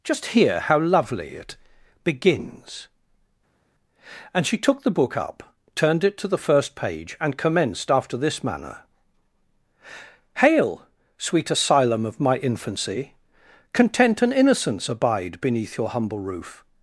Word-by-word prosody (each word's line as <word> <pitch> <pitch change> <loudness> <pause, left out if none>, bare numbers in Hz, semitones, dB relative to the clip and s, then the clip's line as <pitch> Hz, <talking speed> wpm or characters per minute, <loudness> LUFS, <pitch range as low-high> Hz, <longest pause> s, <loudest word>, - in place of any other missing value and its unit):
"Just 310 -2 -3
hear 230 -2 +3
how 155 -2 +3
lovely 170 +4 0
it, - - -15 0.5
begins!" - - -2 1.5
And - - +1
she 225 - 0
took 275 +3 +1
the 250 -8 -1
book - - +1
up, - - -7 0.3
turned 160 +3 +2
it 200 0 +2
to 205 - -5
the 180 -2 -1
first 140 -2 +2
page 80 - -8
and 150 -4 -2
commenced 165 +2 0
after - - +1
this - - -3
manner:" - - -8 1.6
Hail! 290 +4 +3 0.3
sweet 165 -5 -1
asylum 120 -6 +3
of 110 - -7
my 130 -3 +2
infancy! 120 - -5 0.6
Content 245 -1 +4
and 245 +2 +3
innocence 265 -1 +2
abide 105 -7 -2
beneath 115 -5 -3
your 115 -2 -3
humble 110 -3 -4
roof! 95 -3 -10
155 Hz, 130 wpm, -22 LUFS, -, 1.6 s, Content